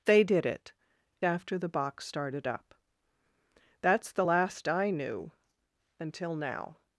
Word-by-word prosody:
"They 210 0 +10
did 185 -6 +3
it, - - -5 0.5
after 175 +2 0
the 180 -1 -3
box 140 -4 -3
started 140 -2 -4
up. 120 -4 -6 1.1
That's 190 +5 +3
the 190 -3 +2
last 175 -2 +2
I 190 +5 +2
knew, 145 -8 -4 0.7
until 165 +1 -6
now." 145 -5 -6
170 Hz, 130 wpm, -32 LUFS, 145-185 Hz, 1.1 s, They